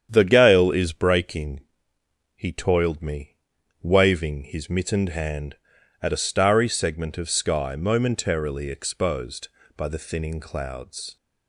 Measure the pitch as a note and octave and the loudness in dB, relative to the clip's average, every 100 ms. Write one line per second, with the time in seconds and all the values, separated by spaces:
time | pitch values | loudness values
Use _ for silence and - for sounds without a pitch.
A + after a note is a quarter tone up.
0 | _ A2+ F#2 A#2+ B2 F#2 F2+ F2 F2 - | _ 4 6 8 10 8 6 2 -2 0
1 | F2+ F2+ F2+ D#2+ D2+ C#2 _ _ _ _ | 2 2 0 -8 -8 -10 _ _ _ _
2 | _ _ _ _ F2+ - - F2 E2+ D2+ | _ _ _ _ -8 -4 0 2 0 -2
3 | D#2 D2 C#2+ _ _ _ _ _ E2+ F#2+ | -8 -8 -12 _ _ _ _ _ 2 4
4 | F#2+ E2 D#2 D2 C#2+ D#2+ D2+ F2+ - G2+ | 6 2 -4 -8 -10 -10 -4 -4 -2 -2
5 | G2 E2 D#2 D2 D2 - _ _ _ _ | -2 -4 -6 -6 -10 -14 _ _ _ _
6 | E2+ D#2 - - G2 A2 A#2+ - F2 D#2 | -4 -4 -4 0 4 4 2 -2 -4 -4
7 | D#2+ E2 E2+ - - D#2 C2+ C#2+ F#2 A#2 | -8 -8 -6 -4 -2 -2 -4 -4 -2 0
8 | B2 A#2 - D#2+ D2+ C#2+ C#2+ C2+ - - | 0 -2 -2 -2 -2 -6 -8 -8 -10 -4
9 | F#2 C#2 A#1+ - - _ _ - D2+ D#2 | -2 -2 -8 -12 -18 _ _ -8 -8 -8
10 | - E2 D#2+ D#2+ - D2+ C2+ B1+ B1+ - | -6 -6 -6 -8 -8 -10 -8 -12 -14 -16
11 | - - _ _ | -16 -18 _ _